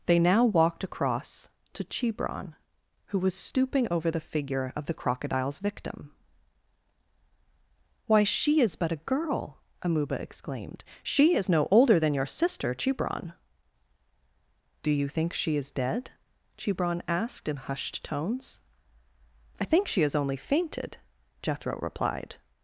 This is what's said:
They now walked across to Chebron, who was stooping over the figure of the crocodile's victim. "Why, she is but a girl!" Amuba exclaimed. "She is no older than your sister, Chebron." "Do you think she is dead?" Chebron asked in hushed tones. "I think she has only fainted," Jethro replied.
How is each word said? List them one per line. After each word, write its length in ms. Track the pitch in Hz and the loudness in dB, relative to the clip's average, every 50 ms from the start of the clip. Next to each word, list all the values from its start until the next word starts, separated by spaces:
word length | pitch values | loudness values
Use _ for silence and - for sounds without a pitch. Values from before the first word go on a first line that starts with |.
| _ | _
They 140 | - 175 170 | 4 4 6
now 240 | 170 175 185 220 247 | 6 6 6 4 4
walked 400 | 233 196 165 160 170 - - - | 4 4 4 4 4 2 -4 -10
across 640 | - - - 143 131 117 127 - - - - - - _ _ _ _ _ | -8 -4 -2 0 0 0 -2 -4 -8 -12 -14 -14 -16 _ _ _ _ _
to 100 | - 190 | -8 -8
Chebron, 720 | _ - - - 233 214 - - - 65 82 - 156 151 _ _ _ _ _ _ _ _ _ _ | _ -4 -2 -2 -2 -2 -2 -4 -4 -4 -6 -8 -10 -14 _ _ _ _ _ _ _ _ _ _
who 120 | _ - 190 | _ -2 0
was 160 | 180 190 - | 0 0 0
stooping 520 | - - - - 254 262 254 - 269 247 - | 0 -6 -2 0 0 0 2 2 0 0 2
over 180 | 175 165 156 165 | 0 0 0 0
the 100 | 156 160 | -2 -2
figure 540 | - - - 156 143 139 135 135 131 131 - | -6 -2 -4 -4 -2 0 -2 -2 -2 -2 -4
of 100 | - 143 | -6 -4
the 80 | - 160 | -4 -6
crocodile's 680 | - - 131 127 - - 131 127 131 131 139 143 - | -2 -2 -2 -2 -2 -2 -2 -2 -2 0 0 -2 -2
victim. 540 | 190 202 - - - - - - - 147 - _ _ _ _ _ _ _ _ _ _ _ _ _ _ _ _ _ _ _ _ _ _ _ _ _ _ _ _ _ _ _ _ _ _ _ _ _ _ | -2 -4 -4 -4 -10 -8 -8 -8 -14 -16 -18 _ _ _ _ _ _ _ _ _ _ _ _ _ _ _ _ _ _ _ _ _ _ _ _ _ _ _ _ _ _ _ _ _ _ _ _ _ _
"Why, 160 | - 214 214 214 | 4 4 4 6
she 380 | 208 - - - 294 302 311 | 4 2 0 2 2 4 4
is 140 | 254 202 - | 4 2 2
but 160 | - 180 156 | -2 -2 -2
a 120 | 165 151 _ | -2 -4 _
girl!" 580 | - 262 285 339 302 233 143 - - - _ _ _ _ _ - | -2 -2 -2 0 -2 -2 -2 -4 -6 -12 _ _ _ _ _ -2
Amuba 360 | 175 165 156 147 139 135 - | 0 2 0 0 0 -2 -4
exclaimed. 640 | - - - - - - 135 123 98 - - - - - - - _ | -4 -8 -12 -12 -8 -8 -8 -6 -8 -10 -12 -14 -16 -20 -20 -12 _
"She 320 | - - - 285 330 359 | -2 4 4 4 6 4
is 140 | 233 185 - | 2 2 2
no 180 | 175 156 147 | 2 2 4
older 320 | - - 220 269 262 208 165 | 6 6 6 8 8 6 6
than 140 | 160 151 143 | 6 2 2
your 120 | 139 135 | 0 0
sister, 480 | - - - 330 359 - - - 120 127 | 0 0 0 0 0 0 0 -2 -4 -2
Chebron." 600 | - - 269 269 - - - - - - 165 170 _ _ _ _ _ _ _ _ _ _ _ _ _ _ _ _ _ _ _ _ _ _ _ _ _ _ _ _ _ - | 0 -2 -2 0 0 -2 -4 -4 -6 -6 -10 -14 _ _ _ _ _ _ _ _ _ _ _ _ _ _ _ _ _ _ _ _ _ _ _ _ _ _ _ _ _ -2
"Do 80 | 151 | 0
you 160 | 147 143 139 | 0 0 0
think 280 | 143 - 160 160 170 - | -2 0 -2 -2 -2 -2
she 220 | - - 165 151 | -4 -2 0 -2
is 160 | 147 135 - | -2 -2 -2
dead?" 400 | _ 139 127 127 147 240 254 - - _ _ _ _ _ _ _ _ | _ -2 -2 0 -2 -4 -6 -8 -18 _ _ _ _ _ _ _ _
Chebron 440 | - - 208 190 - 180 175 170 170 - | -6 -4 -2 -2 0 0 -2 -2 -4 -2
asked 400 | - 170 170 214 247 - - _ | -2 -2 -2 -2 -4 -8 -6 _
in 80 | 151 147 | -4 -4
hushed 480 | 135 - - 139 - - - - - - | -4 -4 -6 -6 -6 -6 -8 -8 -10 -8
tones. 580 | - - 143 151 190 240 262 - - - - _ _ _ _ _ _ _ _ _ _ _ _ - _ _ _ _ - _ - | -4 -4 -4 -2 -2 -4 -4 -6 -10 -12 -14 _ _ _ _ _ _ _ _ _ _ _ _ -20 _ _ _ _ -20 _ -8
"I 60 | 190 | -2
think 220 | - - 359 403 | 2 2 2 2
she 140 | - - 196 | 2 2 2
has 140 | 156 147 - | 2 2 2
only 200 | 151 143 135 135 | 0 0 0 -4
fainted," 600 | 143 - - 277 320 359 302 - - - - - - _ _ _ _ _ _ _ _ | -4 -2 0 0 0 0 -2 -6 -8 -8 -8 -10 -16 _ _ _ _ _ _ _ _
Jethro 360 | - 151 147 - - 123 - - | -4 -4 -4 -4 -4 -6 -4 -4
replied. 580 | - 82 - - - - - 67 - - - - _ _ _ _ | -6 -6 -4 -2 -2 -2 -2 -4 -10 -12 -16 -20 _ _ _ _